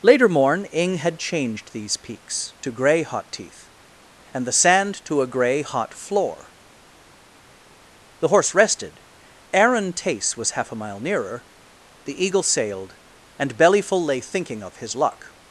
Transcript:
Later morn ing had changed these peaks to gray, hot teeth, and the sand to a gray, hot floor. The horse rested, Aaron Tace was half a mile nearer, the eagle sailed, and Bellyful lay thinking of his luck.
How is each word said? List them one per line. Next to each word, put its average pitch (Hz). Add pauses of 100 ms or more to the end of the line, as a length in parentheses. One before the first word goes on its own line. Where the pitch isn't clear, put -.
Later 240
morn 160
ing 180
had 160
changed 127
these 107
peaks -
to 135
gray, 139
hot 117
teeth, - (640)
and 127
the 123
sand 190
to 147
a 131
gray, 127
hot 131
floor. 127 (1700)
The 156
horse 185
rested, 196 (520)
Aaron 208
Tace -
was 113
half -
a 120
mile 104
nearer, 123 (600)
the 156
eagle 190
sailed, 98 (420)
and 135
Bellyful 185
lay 135
thinking 127
of 92
his 113
luck. - (180)